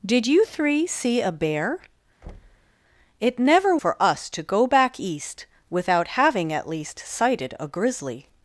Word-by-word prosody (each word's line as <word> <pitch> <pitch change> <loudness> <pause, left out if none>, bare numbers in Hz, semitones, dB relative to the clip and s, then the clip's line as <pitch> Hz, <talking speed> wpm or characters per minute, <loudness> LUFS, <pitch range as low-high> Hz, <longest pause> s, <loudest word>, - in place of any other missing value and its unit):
"Did 235 +3 +2
you 340 - +5
three 305 -4 0
see 245 -8 -1
a 190 - -1
bear? 155 - -2 1.4
It 245 +2 0
never 350 +8 +5
for 310 - -1
us - - +1
to 165 - -7
go 200 +10 +2
back 260 -1 +3
East 155 -5 -8 0.2
without 180 -1 0
having 255 - +2
at 150 - -5
least 160 -1 -8
sighted 230 - -1
a 155 - -8
grizzly." 145 - -5
235 Hz, 150 wpm, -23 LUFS, 160-265 Hz, 1.4 s, you